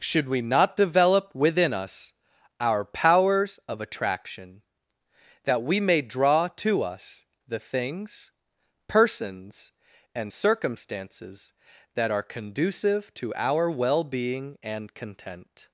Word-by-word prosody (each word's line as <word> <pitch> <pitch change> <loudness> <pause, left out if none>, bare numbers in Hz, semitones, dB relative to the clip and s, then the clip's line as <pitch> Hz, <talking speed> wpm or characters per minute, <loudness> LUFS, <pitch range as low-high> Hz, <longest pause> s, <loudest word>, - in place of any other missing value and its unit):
Should 155 -4 +3
we 130 -1 0
not 125 +4 +3
develop 190 0 +5
within 160 +1 +3
us 95 0 -5 0.5
our 115 -4 +1
Powers 190 - +4
of 110 -1 -7
Attraction, 95 -2 -5 0.8
that - - +1
we 170 - +1
may 180 -6 +4
draw 140 +7 +3
to 210 +3 0
us 90 +1 -6 0.2
the - - -5
things, 145 +12 -5 0.6
persons 105 - +1 0.4
and 110 -4 -4
circumstances 100 - -2 0.4
that 115 -2 0
are 105 0 0
conducive 185 - -1
to 120 -4 -5
our 165 +4 +1
well 145 +2 +1
being 130 +1 -5
and 110 -1 -8
content? 95 -5 -14
135 Hz, 115 wpm, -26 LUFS, 110-180 Hz, 0.8 s, develop